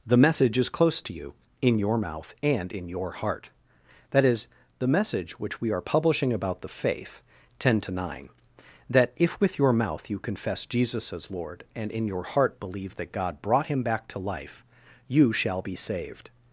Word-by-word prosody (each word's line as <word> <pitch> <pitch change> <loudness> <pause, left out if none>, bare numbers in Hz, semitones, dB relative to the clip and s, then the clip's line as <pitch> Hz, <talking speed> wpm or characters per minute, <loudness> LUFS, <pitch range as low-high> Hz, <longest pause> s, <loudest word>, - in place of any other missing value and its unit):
"The 120 +2 +5
Message 130 -3 +7
is 125 - +5
close 165 -1 +4
to - - -5
you, - - -12 0.3
in 120 -3 +4
your 105 +2 +1
mouth 80 -8 -5
and 130 -12 0
in 90 -4 -8
your 90 0 -5
heart;" - - -5 0.6
that 135 0 +5
is, 120 -3 +3 0.3
the 125 - -1
Message 135 - +1
which 105 - -6
we 115 - -1
are 105 - -1
publishing 150 - +2
about 95 -4 -3
the - - -9
faith - - -4 0.4
ten 120 -5 +4
to 95 - -5
nine 90 -1 -7 0.6
that 125 -1 +5
if 170 0 +1
with 190 -4 +1
your 135 -3 +5
mouth 115 -1 -2
you 100 - -3
confess - - -3
Jesus 120 -2 +1
as - - -7
Lord - - -9
and 105 -2 -6
in 110 0 -3
your 90 -3 -5
heart 135 +7 +1
believe 95 -1 -9
that - - -8
God - - -5
brought 145 - +2
Him 145 -5 -1
back 110 -2 -2
to - - -8
life, 95 0 -8 0.4
you 135 -4 +5
shall 95 -3 +1
be 95 -1 -8
saved. - - 0
115 Hz, 190 wpm, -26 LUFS, 100-135 Hz, 0.6 s, Message